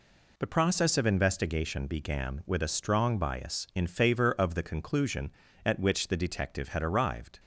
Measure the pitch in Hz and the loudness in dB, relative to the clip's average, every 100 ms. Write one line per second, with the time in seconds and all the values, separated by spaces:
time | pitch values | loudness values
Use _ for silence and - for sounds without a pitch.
0 | _ - _ _ - 165 165 - 170 - | _ -20 _ _ -2 2 2 2 2 4
1 | 113 98 95 - 87 80 78 - 67 80 | 4 4 4 2 0 0 -2 -4 -4 -4
2 | 73 73 65 69 - 90 78 - - 107 | -2 -2 -2 -6 -2 -2 0 -2 0 2
3 | 120 110 76 64 - - - 92 85 - | 2 0 -2 -4 -6 -8 -6 -2 -2 2
4 | 120 117 120 - 92 85 - 78 - 147 | 2 4 2 2 0 0 -4 -6 -2 -2
5 | 139 71 71 - - - 113 107 95 95 | 0 -2 -6 -10 -20 -4 -2 2 2 2
6 | - 87 87 - 76 - 69 80 80 101 | -2 -2 -2 -4 -6 -6 -4 -4 -2 0
7 | 120 58 - - | -2 -4 -14 -20